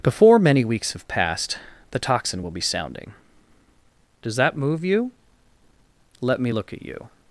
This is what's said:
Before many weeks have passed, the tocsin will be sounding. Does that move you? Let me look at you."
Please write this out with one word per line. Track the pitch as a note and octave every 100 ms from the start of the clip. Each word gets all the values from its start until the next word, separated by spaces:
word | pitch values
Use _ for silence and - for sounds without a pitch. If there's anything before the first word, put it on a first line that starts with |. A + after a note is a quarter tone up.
Before | C3+ - G#3+ A3+
many | E3+ C#3
weeks | A2+ A2+ -
have | - -
passed, | - E2+ E2 - - - - _
the | -
tocsin | - B2 - F#2
will | F2+
be | F2
sounding. | - F2 D2 A#1+ - - _ _ _ _ _ _ _ _ _ _
Does | A#2 A2+
that | C#3
move | D#3 C#3 D#3+
you? | F3+ G3+ B3 _ _ _ _ _ _ _ _ _ _ _
Let | B2 B2+
me | B2
look | A2 -
at | -
you." | - - - _ _